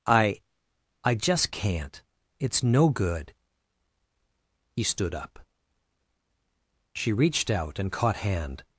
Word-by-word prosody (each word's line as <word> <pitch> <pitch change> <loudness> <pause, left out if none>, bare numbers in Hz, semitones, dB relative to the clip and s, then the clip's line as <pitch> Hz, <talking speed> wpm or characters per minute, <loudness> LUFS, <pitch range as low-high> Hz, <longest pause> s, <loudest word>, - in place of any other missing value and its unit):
"I... 110 -4 +4 0.6
I 125 - +4
just 165 - +2
can't. 85 -9 -5 0.4
It's 130 0 +1
no 130 +6 +6
good." 90 - -3 1.4
He - - -1
stood - - 0
up. - - -11 1.5
She 115 - -2
reached 155 +4 +2
out 80 -9 -3
and 95 -1 -3
caught 115 -4 +1
hand. 85 -10 -5
105 Hz, 110 wpm, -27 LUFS, 90-125 Hz, 1.5 s, no